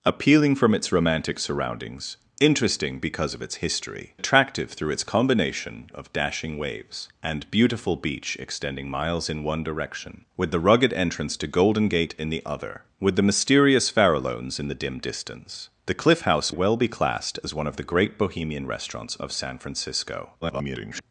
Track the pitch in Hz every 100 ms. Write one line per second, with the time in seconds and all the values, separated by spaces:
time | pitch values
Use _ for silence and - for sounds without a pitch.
0 | - - - 151 147 139 117 104 - 90
1 | 82 80 80 - - 71 64 58 58 60
2 | - - _ - 151 143 110 - 71 65
3 | 80 - 76 62 58 - 85 - - 50
4 | - - - 135 131 - 67 - 78 69
5 | - 104 131 117 71 - - 57 - 73
6 | 71 78 73 - 80 76 71 53 - -
7 | - _ 80 76 - 101 123 113 - 82
8 | 78 67 - - 67 - 71 67 69 67
9 | 80 85 - 76 76 80 78 78 71 -
10 | - - _ - 90 85 90 120 127 -
11 | 87 - 73 - 80 87 101 107 104 87
12 | 80 - 78 80 - 69 52 - _ _
13 | 95 95 101 101 - 139 139 131 - -
14 | 98 73 65 58 64 - 71 67 69 64
15 | 60 - - 55 - - - _ - 95
16 | 156 165 - 76 - 78 95 117 123 -
17 | 71 57 - - - 76 76 71 71 85
18 | 107 - 98 87 78 73 65 52 - 58
19 | 55 - 69 - 67 64 71 67 - 71
20 | - 50 50 _ 82 69 69 62 52 64
21 | _